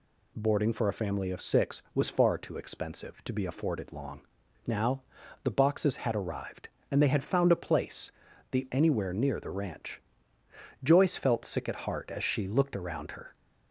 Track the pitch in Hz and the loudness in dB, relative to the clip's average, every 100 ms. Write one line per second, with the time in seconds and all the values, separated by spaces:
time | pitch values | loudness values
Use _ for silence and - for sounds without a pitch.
0 | _ _ _ - 110 104 107 113 104 - | _ _ _ -4 0 2 2 2 0 0
1 | 101 101 92 92 - 127 98 - _ 135 | -2 0 -2 -2 2 4 2 -4 _ -2
2 | - - 117 85 - 78 - - 82 - | 0 4 2 2 -4 -8 -8 -6 -6 -6
3 | - - - 104 90 - 98 80 78 76 | -8 -10 -6 -2 -2 -2 -4 -4 -6 -10
4 | 71 71 _ _ _ _ - 107 117 135 | -10 -12 _ _ _ _ -2 0 2 0
5 | _ - - - 120 117 135 - 147 - | _ -20 -20 -4 0 4 4 4 0 0
6 | 120 104 90 71 67 - - _ _ 143 | -2 -2 -4 -6 -10 -14 -20 _ _ 2
7 | 147 135 - 180 175 170 - 143 104 - | 4 2 0 2 4 2 2 0 0 -4
8 | - _ - - _ 127 131 131 160 123 | -4 _ -20 -20 _ -4 -2 2 2 2
9 | 95 92 135 92 78 92 98 - - - | 0 0 0 -2 -4 -6 -6 -8 -12 -14
10 | _ _ _ _ _ - - - 131 170 | _ _ _ _ _ -20 -20 -8 4 6
11 | 190 - 135 117 - - - 101 - - | 6 2 0 0 0 -2 -2 -6 -6 -6
12 | - 90 - - 95 117 135 101 87 78 | -6 -6 -4 -2 0 0 0 -2 -6 -6
13 | 76 - - _ _ _ _ | -8 -12 -16 _ _ _ _